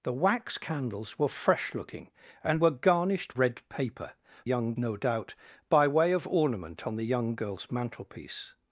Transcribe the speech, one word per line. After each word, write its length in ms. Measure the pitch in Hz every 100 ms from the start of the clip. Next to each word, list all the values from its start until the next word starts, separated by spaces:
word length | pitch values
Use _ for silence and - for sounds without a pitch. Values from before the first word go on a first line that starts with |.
The 100 | -
wax 440 | 123 185 240 - -
candles 600 | - 151 127 101 113 -
were 80 | 147
fresh 480 | - - 175 -
looking 340 | - - - - _ - -
and 160 | - 160
were 180 | 165 131
garnished 600 | 190 175 185 190 - -
red 240 | 127 120 _
paper 460 | - - - 71 - _ -
young, 300 | - 123 117 117
no 180 | 120 104
doubt, 380 | 127 113 - - - - _
by 180 | 151 147
way 240 | 151 170
of 140 | 180 165
ornament 600 | 170 151 107 82 82 123
on 100 | 110
the 80 |
young 300 | 113 123 117
girl's 360 | 113 107 95 -
mantelpiece. 840 | 123 120 - - - 71 - - _ _